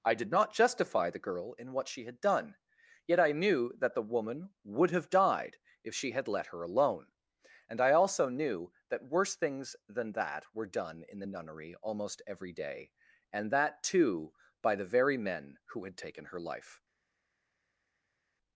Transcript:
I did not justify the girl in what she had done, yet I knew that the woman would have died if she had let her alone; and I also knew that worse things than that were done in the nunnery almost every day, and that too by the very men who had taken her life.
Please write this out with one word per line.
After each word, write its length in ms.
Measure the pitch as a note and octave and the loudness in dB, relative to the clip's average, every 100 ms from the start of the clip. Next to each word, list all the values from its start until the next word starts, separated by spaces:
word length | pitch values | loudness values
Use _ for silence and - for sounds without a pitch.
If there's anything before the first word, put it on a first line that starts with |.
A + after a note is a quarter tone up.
I 120 | A2+ | 2
did 160 | A2+ A2 | 0 2
not 220 | E3+ G#3+ | 2 2
justify 580 | - A#3 - C3+ G#2+ F2 | 4 4 4 0 2 0
the 80 | F2+ | -2
girl 340 | - F2+ G2+ | -6 -6 -6
in 200 | B2+ B2 | -12 -6
what 140 | C3 C3 | -4 -4
she 180 | - | -10
had 140 | A#2 B2+ | -12 -2
done, 360 | G3+ E3+ E2 - _ _ _ _ | 2 2 0 -16 _ _ _ _
yet 140 | - E3+ | 2 6
I 140 | D#3 | 6
knew 380 | D3 G3+ D3+ A#2+ - | 4 2 2 0 0
that 160 | B2 | 0
the 80 | - | 0
woman 520 | G#2+ A#2 G#2+ C#3 F#3+ _ | 0 -2 -2 -8 -12 _
would 260 | G#2 G#2+ F3 | -6 2 2
have 200 | F3 C#3+ | 2 2
died 460 | F#3 F#3+ F#2 A#1+ - _ _ | 4 4 2 -4 -12 _ _
if 100 | - | -10
she 180 | - C3+ | -6 -4
had 160 | A#2 A#2+ | -4 -2
let 200 | G2 - | -2 -4
her 160 | F2 | -8
alone; 480 | E2+ G#2+ C#3+ F2 - _ _ _ _ - _ | 0 2 2 2 -10 _ _ _ _ -20 _
and 100 | A#2 | 2
I 120 | C3 | 6
also 360 | D#3 F#3+ - C#3 | 6 6 2 0
knew 460 | B2+ D3+ F2+ F2 _ _ | 2 -2 -2 -6 _ _
that 200 | B2 C3 | -6 0
worse 260 | D#3+ G3 | 0 0
things 400 | - D#3 C3+ C3 - _ | 0 -4 -4 -10 -14 _
than 260 | G#2 A2 | -6 -4
that 340 | G#2+ E2+ D2 - | -2 -2 -4 -8
were 100 | A2 | -8
done 400 | G#2 A2+ F2 E2 D#2+ | -4 -4 -4 -10 -14
in 120 | G2+ | -10
the 80 | G2 | -8
nunnery 500 | F#2 D#2+ D#2 D#2+ F2 | -8 -10 -12 -14 -10
almost 400 | G#2+ G#2+ G#2 - - | -6 -4 -6 -8 -12
every 280 | F#2+ F#2 | -10 -10
day, 400 | D#2+ D2 C2 - _ _ _ _ | -8 -8 -8 -14 _ _ _ _
and 220 | G#2 G#2+ | -4 0
that 320 | - D3 - | 2 0 -2
too 480 | - F#3+ C#3 E2+ D#2 _ _ _ | 0 4 4 2 -8 _ _ _
by 120 | A#2 | 0
the 120 | G2+ F#2+ | 0 2
very 320 | A#2+ C3+ C3+ | 2 2 0
men 400 | G2+ E2+ C#2+ C#2+ - | -4 -6 -10 -20 -12
who 180 | A#2 | -10
had 140 | F#2+ F2+ | -10 -12
taken 260 | E2 D#2 | -14 -14
her 160 | D2+ F2+ | -12 -10
life. 400 | E2 C2 - - _ _ _ _ _ _ _ _ _ _ _ _ _ _ _ _ _ | -8 -10 -12 -20 _ _ _ _ _ _ _ _ _ _ _ _ _ _ _ _ _